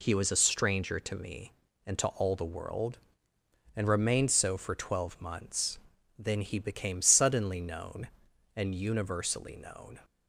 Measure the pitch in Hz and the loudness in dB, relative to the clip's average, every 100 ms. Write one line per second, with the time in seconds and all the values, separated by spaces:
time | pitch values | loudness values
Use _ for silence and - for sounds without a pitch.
0 | - 101 98 92 - - 110 98 92 87 | 2 2 2 4 4 4 2 2 -2 -6
1 | - 95 95 76 - _ _ _ - 95 | -6 -8 -8 -12 -16 _ _ _ -6 -2
2 | 98 - 95 95 85 85 82 85 117 120 | -2 0 0 0 -2 -6 -6 -4 -4 -4
3 | _ _ _ _ _ _ - - 107 107 | _ _ _ _ _ _ -12 -2 4 4
4 | 110 127 135 - 95 95 - 90 - 95 | 6 4 4 4 2 -2 -4 -6 -2 -2
5 | 87 - 85 82 - - - - - _ | -4 -8 -10 -10 -8 -4 -4 -6 -18 _
6 | _ - 107 104 101 104 101 - 104 92 | _ -8 -2 -2 -2 -4 -4 -6 -6 2
7 | - - 135 131 101 90 85 82 90 - | 6 8 6 4 0 -4 -6 -6 -8 -10
8 | 123 - _ _ _ - 98 92 101 113 | -12 -14 _ _ _ -4 -2 0 0 0
9 | 95 87 - - - - - - - 127 | 0 -2 -2 -4 -6 -14 -14 -16 -16 -18
10 | - _ | -20 _